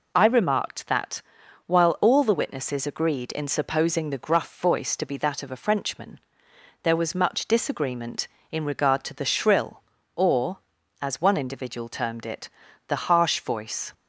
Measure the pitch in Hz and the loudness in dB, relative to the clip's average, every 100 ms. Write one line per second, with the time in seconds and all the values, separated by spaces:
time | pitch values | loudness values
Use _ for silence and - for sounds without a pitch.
0 | _ - 214 240 165 131 - - - 127 | _ 4 4 4 2 0 -2 -10 -4 -4
1 | - - _ _ - - - 180 175 - | -2 -12 _ _ -20 -20 0 4 4 4
2 | 220 277 240 160 - 131 - 143 147 - | 4 6 4 0 -2 -6 -6 -4 -4 -2
3 | 165 139 123 - 143 - 139 160 165 160 | -2 -2 -4 -6 -4 -4 -2 0 2 0
4 | 156 135 - 165 - - 180 147 - - | -2 -6 0 0 0 -2 0 0 -2 -6
5 | 143 139 147 139 131 131 - 214 - - | -6 -2 -2 -4 -10 -6 0 0 -2 -10
6 | 113 117 _ _ _ _ - _ 165 165 | -14 -16 _ _ _ _ -20 _ 0 0
7 | 165 180 185 - - 233 - 240 139 123 | 0 0 0 -2 -2 -2 -2 -4 -4 -4
8 | 117 - - _ _ 160 147 143 139 135 | -8 -8 -10 _ _ -6 -4 0 2 2
9 | - - 139 - 214 175 117 - _ _ | -2 -6 -4 0 2 2 0 -12 _ _
10 | _ - 185 131 135 196 _ _ _ _ | _ 0 2 4 0 -6 _ _ _ _
11 | 139 - 185 185 131 131 127 123 117 - | -8 0 2 2 -2 -6 -8 -8 -8 -4
12 | 120 117 117 - - _ - _ _ 139 | -4 -4 -8 -10 -12 _ -20 _ _ -4
13 | - 170 170 - - 113 98 - - _ | 2 4 4 0 -4 -6 -6 -10 -10 _